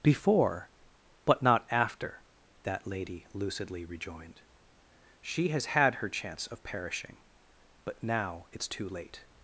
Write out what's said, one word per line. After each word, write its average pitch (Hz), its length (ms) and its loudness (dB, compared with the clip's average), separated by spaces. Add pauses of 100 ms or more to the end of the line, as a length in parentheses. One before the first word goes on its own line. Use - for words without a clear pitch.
Before, 139 680 4 (540)
but - 180 6
not 120 280 6
after," - 520 0 (400)
that - 240 -4
lady 92 460 -8
lucidly 92 520 -6
rejoined." 82 560 -12 (800)
She - 280 -2
has 151 180 -2
had 139 280 4
her 107 140 -4
chance - 380 -8
of - 180 -12
perishing, - 540 -8 (680)
but - 180 -8
now 101 500 -4
it's - 160 -10
too 101 200 -6
late." 87 380 -12 (180)